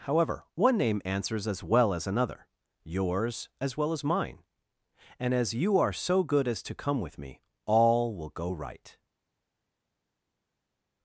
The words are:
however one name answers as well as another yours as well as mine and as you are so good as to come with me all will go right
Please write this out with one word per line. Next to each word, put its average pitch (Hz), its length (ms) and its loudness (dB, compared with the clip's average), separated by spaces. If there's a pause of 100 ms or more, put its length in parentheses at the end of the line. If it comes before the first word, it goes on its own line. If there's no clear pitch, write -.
however 139 440 0 (100)
one 233 220 2
name 113 280 2
answers 98 400 -2
as 101 180 -4
well 107 300 4
as 85 140 -4
another 101 400 -2 (360)
yours 92 680 -2 (100)
as 135 180 -4
well 151 140 -2
as 160 120 -4
mine 151 360 -2 (800)
and 123 120 0
as 123 220 0
you 185 240 2
are 117 160 4
so 185 300 0
good 143 240 2
as 117 160 -2
to - 120 -8
come 143 260 -2
with 78 180 -8
me 69 220 -12 (260)
all 117 480 4
will 78 160 -8
go 87 200 -4
right 73 500 -10 (2000)